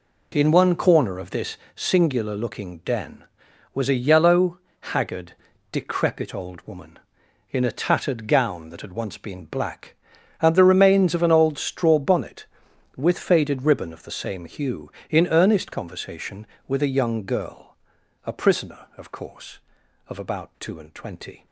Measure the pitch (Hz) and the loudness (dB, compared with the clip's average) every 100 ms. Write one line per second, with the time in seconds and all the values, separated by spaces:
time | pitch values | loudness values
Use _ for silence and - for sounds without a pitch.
0 | _ _ _ 147 147 165 185 170 185 165 | _ _ _ 0 4 4 4 4 4 4
1 | 110 90 95 120 104 - - - - 180 | 4 -4 -6 -6 -6 -10 -20 -10 0 2
2 | 165 127 107 104 117 - 95 85 - 117 | 2 0 -2 -4 -6 -6 -10 -8 -4 -4
3 | 76 - - _ _ _ _ 139 131 127 | -4 -14 -20 _ _ _ _ -4 0 0
4 | 127 156 170 175 180 175 _ _ - 147 | 4 4 6 4 2 -4 _ _ -6 -4
5 | 117 95 87 - _ _ _ 143 - - | -4 -8 -12 -20 _ _ _ -8 -6 -2
6 | 156 - 113 104 90 90 - 90 82 - | -2 -2 -8 -8 -10 -12 -14 -14 -16 -20
7 | _ _ _ _ _ 131 123 - - 160 | _ _ _ _ _ -2 -2 -2 0 0
8 | - 117 110 143 117 87 80 85 98 92 | 0 -6 0 2 2 -6 -12 -14 -10 -8
9 | 113 - 107 92 80 131 98 - - _ | -8 -8 -12 -12 -8 -6 -6 -8 -20 _
10 | _ _ _ _ 160 165 185 185 196 196 | _ _ _ _ 2 6 6 6 6 6
11 | 180 170 170 160 160 - - - 165 156 | 2 2 4 4 4 0 -10 0 2 4
12 | 143 180 - - - _ _ _ _ - | 4 0 0 -14 -20 _ _ _ _ -2
13 | 151 175 - 170 147 135 139 143 85 80 | -2 -2 2 2 2 -2 2 0 0 -10
14 | - - 120 95 85 - 139 87 78 - | -12 -10 -8 -8 -10 -6 -6 -6 -10 -20
15 | - 156 165 160 190 208 - - 87 - | 0 2 4 4 4 2 -2 -8 -8 -10
16 | - 82 - 101 110 _ - 131 143 131 | -12 -10 -10 -12 -14 _ -6 -2 0 0
17 | 120 113 95 120 85 - - _ _ _ | 0 -2 -2 -4 -4 -14 -20 _ _ _
18 | _ _ - - 101 - 92 - - - | _ _ -12 0 2 2 -4 -16 -20 -20
19 | 92 - 76 - - - _ _ _ _ | -16 -12 -12 -14 -20 -20 _ _ _ _
20 | _ 101 98 98 85 _ - 82 78 - | _ -10 -6 -6 -8 _ -12 -12 -14 -14
21 | 110 87 - - _ | -12 -12 -14 -18 _